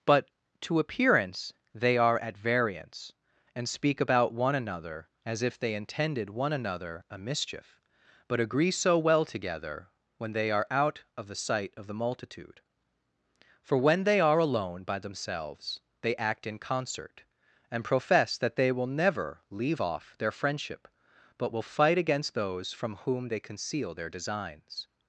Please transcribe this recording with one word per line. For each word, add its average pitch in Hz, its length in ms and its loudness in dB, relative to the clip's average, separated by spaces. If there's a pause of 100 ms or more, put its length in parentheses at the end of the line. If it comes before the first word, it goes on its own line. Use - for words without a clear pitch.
But 143 240 6 (300)
to 165 180 2
appearance 151 720 2 (220)
they 120 200 4
are 117 260 6
at 117 140 -6
variance, 110 760 -2 (400)
and 123 160 -4
speak - 320 0
about 123 320 4
one 123 220 0
another 85 540 -6 (180)
as 113 160 -2
if 123 160 -2
they 110 160 -2
intended 110 560 -4
one 127 200 -2
another 90 600 -6
a 101 80 -12
mischief, 104 600 -8 (460)
but 120 140 -2
agree 127 320 2
so 175 260 2
well 160 280 4
together 80 640 -6 (260)
when 110 160 -8
they 110 180 0
are 104 200 2
out 143 340 0 (140)
of 107 100 -10
the 101 80 -10
sight 104 400 -2
of 104 100 -14
the 101 80 -8
multitude; 113 680 -8 (1000)
for - 140 2
when 156 280 6
they 208 180 4
are 156 160 6
alone 101 460 0
by 98 160 -4
themselves, 87 840 -8 (180)
they 117 160 0
act 110 300 -2
in 107 120 -6
concert, - 680 -6 (460)
and 117 140 -4
profess 131 540 4
that - 180 0
they 131 160 4
will 123 160 -2
never 135 640 0
leave 127 320 -2
off 80 360 -4
their 110 140 0
friendship, - 560 -4 (480)
but 120 160 -2
will 113 100 -2
fight 160 360 2
against 151 360 0
those 92 380 -4
from 110 240 -6
whom 127 320 -4
they 110 120 -4
conceal 107 540 -6
their 82 140 -8
designs. 90 800 -8 (220)